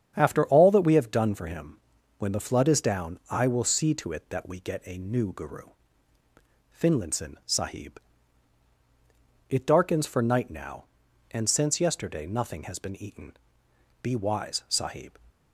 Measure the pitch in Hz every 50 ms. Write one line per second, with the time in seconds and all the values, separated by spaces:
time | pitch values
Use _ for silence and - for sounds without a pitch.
0 | _ _ _ 208 151 135 - 151 - - 139 147 175 196 202 208 175 160 160 156
1 | 127 113 - 117 110 110 101 - 90 82 82 78 71 73 76 _ _ _ _ _
2 | _ _ _ _ 104 101 98 104 - - 127 123 131 160 151 127 - 117 101 95
3 | 87 82 90 - _ - 101 101 123 131 123 123 117 - - - 160 156 151 151
4 | - 87 78 76 _ _ - 90 - - 92 90 _ - 95 95 - 92 90 90
5 | 92 95 117 123 110 95 85 - 85 73 - - - - _ _ _ _ _ _
6 | _ _ _ _ _ _ _ - _ _ _ _ _ _ _ - - 170 165 120
7 | 90 78 - - 80 71 73 - _ - - - 87 - - - 69 - _ -
8 | _ _ _ _ _ _ _ _ _ _ _ _ _ _ _ _ _ _ _ _
9 | _ _ _ _ _ _ _ _ _ _ 135 131 - - 151 170 175 - 175 156
10 | 147 - - 131 117 117 123 123 - - 80 76 69 69 69 - - _ _ _
11 | _ _ _ _ _ _ - 117 113 - - - 147 151 - - 175 170 - -
12 | 110 92 - 80 76 85 104 120 120 - - 80 - - 87 - - 95 98 -
13 | 104 101 - - 80 71 _ _ _ _ _ _ _ _ _ _ _ _ _ _
14 | - 120 127 113 95 104 107 101 - - - - - _ - - 82 - - -
15 | - - _ - - - _ _ _ _